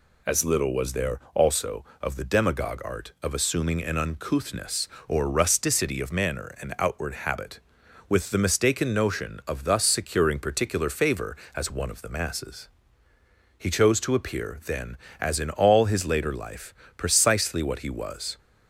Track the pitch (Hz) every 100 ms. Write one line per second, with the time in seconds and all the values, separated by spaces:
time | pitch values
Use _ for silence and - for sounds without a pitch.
0 | _ _ - 69 80 78 69 64 65 64
1 | 65 60 - - 80 - - 52 - -
2 | - 67 65 107 107 67 57 60 - 58
3 | - _ 73 69 - 85 82 82 82 80
4 | 80 78 - 147 - - - - - -
5 | - 78 71 71 90 - 156 - 76 67
6 | 65 87 95 67 - - 69 - 90 -
7 | 73 69 - 65 - - _ _ - -
8 | _ 98 - 98 98 - 127 135 135 104
9 | 107 - 57 53 - 71 76 107 - -
10 | - 95 80 73 73 - 123 85 76 -
11 | 151 104 53 - - - 69 65 65 -
12 | 57 69 80 - 57 - - _ _ _
13 | _ _ _ _ _ _ - - 110 110
14 | - 127 - 62 55 - - 67 62 62
15 | - - 78 76 76 - 101 107 110 101
16 | 85 80 76 64 55 53 - _ - -
17 | 85 - 117 107 - 85 71 65 67 57
18 | 52 50 - - _ _